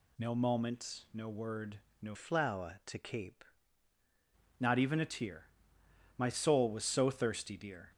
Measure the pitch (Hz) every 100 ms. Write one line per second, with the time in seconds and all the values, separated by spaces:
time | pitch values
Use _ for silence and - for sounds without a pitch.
0 | _ - 113 120 123 120 117 120 - -
1 | - 110 113 107 113 110 107 104 _ _
2 | 107 104 - 165 139 95 85 92 - -
3 | - 117 90 _ - _ _ _ _ _
4 | _ _ _ _ _ _ 120 123 131 160
5 | 156 - 107 78 - _ _ _ _ -
6 | - - 123 - - 143 117 107 - -
7 | 135 131 120 101 - 95 101 90 92